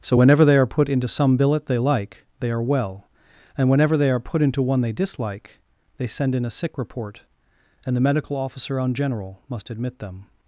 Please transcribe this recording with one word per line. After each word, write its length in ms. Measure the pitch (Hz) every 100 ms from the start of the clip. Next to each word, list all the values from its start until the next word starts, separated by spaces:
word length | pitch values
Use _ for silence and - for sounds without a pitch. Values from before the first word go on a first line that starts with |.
So 160 | -
whenever 300 | 123 127 143
they 120 | 147 139
are 80 |
put 240 | 127 - 147
into 180 | 135 123
some 300 | - 139 127
billet 280 | 139 151
they 120 | - 123
like 460 | 131 127 101 - _ _
they 120 | 120
are 100 | 117
well, 460 | 117 139 101 98 _ _ _ _ _ -
and 120 | 131
whenever 280 | 135 151 156
they 120 | 143
are 100 | 123
put 220 | - 160
into 200 | 143 131
one 200 | 127 131
they 120 | 117
dislike 680 | 110 190 - 110 101 - _ _ _ _ _
they 100 | 123
send 260 | - 135
in 120 | 127
a 60 | 120
sick 260 | - 170 -
report, 460 | 120 127 107 - _ _ _ _ _ _
and 100 | -
the 60 | 123
medical 360 | 135 147 - 139
officer 420 | 135 - - 135
on 140 | 127
general 480 | 123 139 113 95 98 _
must 200 | 120 -
admit 300 | 110 123 -
them. 260 | 101 92 98 _